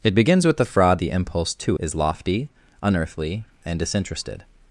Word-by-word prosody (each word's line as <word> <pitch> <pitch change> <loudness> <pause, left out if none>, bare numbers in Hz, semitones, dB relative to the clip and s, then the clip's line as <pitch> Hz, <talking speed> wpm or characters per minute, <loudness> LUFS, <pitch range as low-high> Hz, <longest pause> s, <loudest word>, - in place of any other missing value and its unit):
It 110 -3 +3
begins 170 +10 +6
with 160 - +4
the 125 - +3
fraud 90 -6 +4
the - - -2
impulse 90 -2 -2
to - - -2
is - - -4
lofty, 90 - -1 0.3
unearthly 85 0 -2 0.2
and 85 -1 -4
disinterested. 95 +3 -4
90 Hz, 165 wpm, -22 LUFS, 85-110 Hz, 0.3 s, begins